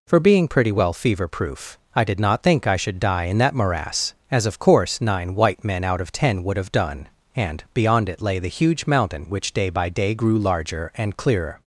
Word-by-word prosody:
For 170 - +6
being 185 -2 +6
pretty 120 -6 +2
well 90 -3 +2
fever - - -1
proof - - -8 0.2
I 115 - +4
did 105 -2 -3
not 105 +2 +1
think 170 -6 +3
I 95 - +4
should 95 +1 -4
die 90 -3 0
in 95 +5 -2
that 130 +4 +3
morass, 90 - -1 0.2
as - - +1
of - - -4
course - - +5
nine 95 -5 -2
white 110 -2 +2
men 95 -4 -3
out 90 0 -1
of 85 -3 -9
ten 115 - 0
would 100 +2 -3
have 95 -1 -5
done, - - -2 0.3
and, 75 +2 -4
beyond 115 -3 +2
it 85 - -9
lay 100 -3 -1
the 90 0 -5
huge 160 - 0
mountain 135 - 0
which 100 -1 -4
day 100 -4 -1
by 90 -1 -2
day 100 +4 -1
grew 110 -1 +1
larger 85 -5 -2
and 105 -5 -4
clearer. - - -2
100 Hz, 220 wpm, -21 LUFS, 90-115 Hz, 0.3 s, For